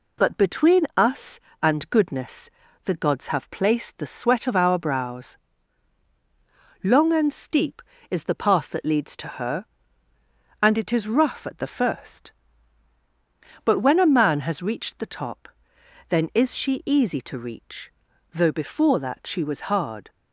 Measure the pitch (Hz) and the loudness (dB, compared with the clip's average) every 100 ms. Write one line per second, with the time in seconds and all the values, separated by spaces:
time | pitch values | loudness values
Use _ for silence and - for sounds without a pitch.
0 | _ _ 190 - 196 - 320 359 330 - | _ _ 0 2 0 4 4 4 2 2
1 | 220 262 - - _ _ 160 151 - 233 | 2 0 -14 -16 _ _ 0 0 0 0
2 | 180 131 127 - - _ _ _ - 170 | 2 -4 -8 -14 -18 _ _ _ -6 -2
3 | 151 139 - 147 - - 196 233 - - | 0 0 -2 -6 -6 -2 0 0 -4 -10
4 | 143 - 226 247 - 196 180 180 160 131 | -10 -4 0 0 0 2 2 2 0 -2
5 | 123 123 - - _ _ _ _ _ _ | -4 -10 -14 -20 _ _ _ _ _ _
6 | _ _ _ _ _ _ _ _ 190 262 | _ _ _ _ _ _ _ _ 2 4
7 | 320 320 302 - - 302 156 - _ _ | 4 2 0 -2 -2 -2 -2 -6 _ _
8 | _ 175 - 165 208 180 - 170 156 151 | _ -6 -4 -2 2 2 0 -6 -2 -2
9 | 143 - 151 - 123 156 - _ _ _ | -2 -12 -12 -8 -6 -6 -8 _ _ _
10 | _ _ _ _ _ _ 214 214 185 233 | _ _ _ _ _ _ 2 2 0 -2
11 | 208 240 302 - - - - - 247 131 | 0 0 0 -2 -12 -8 -8 -2 -2 -2
12 | - - - _ _ _ _ _ _ _ | -12 -18 -20 _ _ _ _ _ _ _
13 | _ _ _ _ _ - - 202 240 330 | _ _ _ _ _ -4 0 4 4 4
14 | 339 269 196 147 139 160 180 233 - - | 6 6 4 2 -2 -4 -4 -6 -8 -10
15 | - - 127 - - _ _ _ _ - | -12 -8 -10 -10 -18 _ _ _ _ -20
16 | _ 165 160 220 254 - - 269 - 285 | _ 0 2 0 0 0 -2 -4 0 2
17 | 220 135 - 127 120 113 _ - - _ | 2 -2 -6 -10 -10 -12 _ -18 -18 _
18 | _ _ _ 160 170 151 143 - 311 196 | _ _ _ 0 0 0 -6 0 2 2
19 | 135 - - - 147 143 - 202 135 110 | -2 -8 -8 -6 -4 -6 -2 -2 -2 -10
20 | - _ _ | -16 _ _